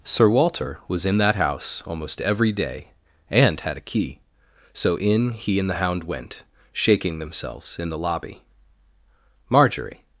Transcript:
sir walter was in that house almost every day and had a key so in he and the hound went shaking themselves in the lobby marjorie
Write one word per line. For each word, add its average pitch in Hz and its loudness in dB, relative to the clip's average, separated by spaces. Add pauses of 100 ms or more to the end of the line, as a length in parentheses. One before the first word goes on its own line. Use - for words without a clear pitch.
sir - 4
walter 123 0
was 87 -2
in 95 2
that 104 4
house 73 -2
almost 80 -6
every 107 2
day 69 -6 (420)
and 101 4
had 73 -6
a - -12
key 82 -4 (540)
so 90 2
in 110 2
he 104 -2
and 95 0
the 90 -2
hound 90 -2
went 76 -8 (320)
shaking 92 2
themselves - -6
in 85 -4
the 78 -4
lobby 85 -4 (1040)
marjorie 117 2 (180)